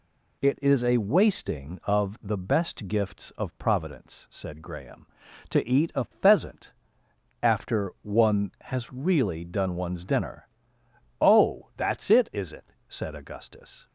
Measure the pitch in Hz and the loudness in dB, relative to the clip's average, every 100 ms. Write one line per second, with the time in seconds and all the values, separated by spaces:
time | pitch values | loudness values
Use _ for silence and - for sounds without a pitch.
0 | _ _ _ _ 139 - 139 139 120 123 | _ _ _ _ 0 2 2 2 4 2
1 | 101 151 220 - - 76 71 90 - 104 | 2 4 2 0 -6 -6 -6 -8 0 0
2 | 98 104 101 101 92 147 170 - 98 104 | 0 -6 -6 -4 0 0 0 -8 -2 -2
3 | 98 - - - 98 _ 120 98 78 67 | -2 -6 -18 -8 -8 _ 0 0 -2 -12
4 | - - - - 85 76 73 76 64 50 | -16 -20 -18 -12 -10 -10 -10 -10 -10 -18
5 | - _ - - - - 113 131 160 143 | -20 _ -20 -20 -2 -2 2 0 2 -2
6 | 120 _ 190 202 87 - - _ _ _ | -6 _ 4 4 0 -14 -20 _ _ _
7 | _ _ _ _ 117 110 - 110 98 _ | _ _ _ _ 0 0 0 -2 -2 _
8 | 104 104 110 104 202 _ - 131 120 127 | -2 2 4 4 0 _ -6 -6 -6 -6
9 | 156 170 107 82 87 85 95 87 87 90 | 0 2 0 -2 -4 -2 -2 -2 -2 -4
10 | 92 135 78 52 _ _ _ _ _ _ | -2 -2 -2 -10 _ _ _ _ _ _
11 | _ _ 185 220 95 67 - - 98 110 | _ _ 6 6 4 0 -14 -6 -4 -4
12 | - 233 226 104 85 71 _ _ _ - | 4 4 4 -4 -6 -10 _ _ _ -8
13 | 87 76 69 69 - - - - _ | -6 -8 -10 -12 -12 -18 -18 -20 _